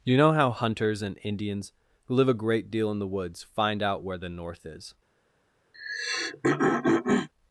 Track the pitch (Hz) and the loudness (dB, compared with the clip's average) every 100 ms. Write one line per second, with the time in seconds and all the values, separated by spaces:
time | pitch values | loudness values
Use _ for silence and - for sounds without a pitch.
0 | - 131 156 156 131 110 117 107 110 104 | 4 6 6 6 2 2 -2 0 -2 -2
1 | 104 - 104 101 104 101 101 _ _ _ | -6 -6 -6 -6 -4 -6 -10 _ _ _
2 | - 123 131 113 110 113 101 110 107 104 | 0 4 4 4 2 0 0 -2 0 -2
3 | 98 98 90 82 - - 107 104 101 98 | -4 -4 -6 -10 -10 -2 0 0 -2 -2
4 | 92 92 87 87 85 85 80 78 - _ | -4 -8 -8 -8 -10 -12 -16 -16 -18 _
5 | _ _ _ _ _ _ _ - - - | _ _ _ _ _ _ _ -16 -10 -8
6 | - - - - - - - - - - | -6 -6 -6 -2 0 2 2 2 2 2
7 | - 202 156 _ _ | 2 0 0 _ _